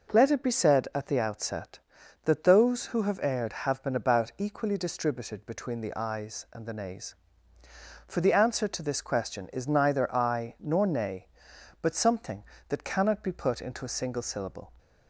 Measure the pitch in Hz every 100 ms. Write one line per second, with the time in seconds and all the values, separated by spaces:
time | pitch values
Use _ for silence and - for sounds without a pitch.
0 | - 214 269 294 254 - 156 139 - 143
1 | - 131 110 104 - 85 - - _ _
2 | - _ - 151 - 196 247 247 - 233
3 | 202 196 143 127 113 - - 135 139 127
4 | 113 120 113 - 202 - 214 202 170 -
5 | 156 127 - 104 - 113 - 117 110 -
6 | 113 110 107 - - - 110 107 95 92
7 | - - _ _ _ _ - - - -
8 | - - 170 185 233 - 208 - 151 135
9 | - 123 110 - 92 131 127 147 143 139
10 | 123 123 120 120 117 - 151 170 202 139
11 | 101 95 _ _ - - - _ 165 -
12 | 226 233 - 104 - - _ 143 - -
13 | 202 208 190 - 135 120 127 - 127 -
14 | 127 120 - 107 95 90 - - _ _